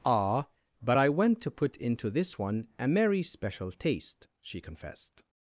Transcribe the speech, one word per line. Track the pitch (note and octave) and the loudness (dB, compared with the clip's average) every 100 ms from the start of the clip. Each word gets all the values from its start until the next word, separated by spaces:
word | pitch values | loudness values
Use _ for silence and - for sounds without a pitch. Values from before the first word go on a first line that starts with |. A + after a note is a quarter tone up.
"Ah, | - A2+ G2 B2 C#3+ _ _ _ | 2 2 2 0 -2 _ _ _
but | A2+ | 2
I | B2 C#3 | 4 4
went | D3+ A3+ A3+ | 4 4 2
to | D3 | -2
put | - C#3+ - | -2 -2 0
into | B2 A#2 G#2+ | -2 0 0
this | B2 F#3 - | 0 -2 -2
one | G2 G#2+ A2+ - | -2 -2 -4 -4
a | B2+ | 0
merry | F#3 A3 G3 | 2 2 0
special | E3+ - G2+ - F#2 | -4 -6 -6 -6 -10
taste," | - E3 A2 - - - _ | -4 -2 -2 -6 -16 -20 _
she | - F2+ | -14 -12
confessed. | F2+ E2 D2+ - - - _ _ | -12 -12 -14 -14 -18 -20 _ _